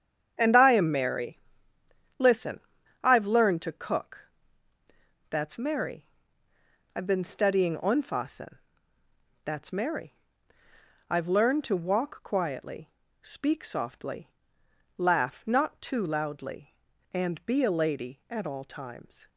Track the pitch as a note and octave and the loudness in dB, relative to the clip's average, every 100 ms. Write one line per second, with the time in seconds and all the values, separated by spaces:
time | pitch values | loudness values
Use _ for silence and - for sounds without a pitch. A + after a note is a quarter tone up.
0 | _ _ _ - A3+ A#3 C4+ A3+ D#3+ C#3+ | _ _ _ 0 6 8 8 6 4 2
1 | B2+ B2+ A#2+ - _ _ _ _ _ _ | 0 -2 -8 -10 _ _ _ _ _ _
2 | _ _ B3+ A#3 D3 G2+ _ _ _ _ | _ _ 4 4 -2 -10 _ _ _ _
3 | - B3 G3+ A#3 A3 E3+ - - - E3+ | 4 4 4 4 4 2 -4 -10 -4 -4
4 | - - - _ _ _ _ _ _ _ | -4 -20 -20 _ _ _ _ _ _ _
5 | _ _ _ D#3 D3+ - C4+ D4 D#3+ - | _ _ _ -4 -4 -6 -4 -4 -6 -8
6 | _ _ _ _ _ _ _ _ _ - | _ _ _ _ _ _ _ _ _ -10
7 | F#3 F#3+ F3+ - G3+ F#3+ F3 D#3+ F#3 C#4 | -2 -2 -2 0 2 2 0 0 0 0
8 | - C3 B2 - - - _ _ _ _ | 0 -6 -6 -12 -14 -16 _ _ _ _
9 | _ _ _ _ - D3+ - F#3 C4 D#4+ | _ _ _ _ -8 -8 -8 -6 -6 -6
10 | D#3 _ _ _ _ _ _ - _ _ | -12 _ _ _ _ _ _ -20 _ _
11 | _ F3 E3+ F#3+ A#3 D4 - F#3 E3+ G#3 | _ -4 0 2 2 0 -2 -4 0 0
12 | C#4 - - G3 E3+ C3+ - - - _ | 0 -10 -4 -2 -2 -6 -10 -14 -16 _
13 | _ _ - - C#4+ D#4 - D#3 B2 - | _ _ -20 -4 -2 -2 -4 -4 -6 -6
14 | C#3 - - _ _ _ _ _ _ - | -10 -10 -14 _ _ _ _ _ _ -2
15 | F3+ E3+ B2+ - - B3+ D4+ _ - B3+ | 2 2 0 -4 -2 0 0 _ -6 -4
16 | F3 D3+ D3+ D3 C3+ - D3 _ _ _ | -2 -2 -4 -6 -10 -10 -16 _ _ _
17 | _ F3+ F3+ E3 - C4+ A#3+ E3 D#3+ C3+ | _ -4 -4 -4 -2 0 0 2 0 -2
18 | B2 C3+ _ A3+ F3 C3+ C#3 - B2+ A#2+ | -8 -12 _ -8 -6 -8 -10 -12 -12 -14
19 | - - - | -18 -20 -20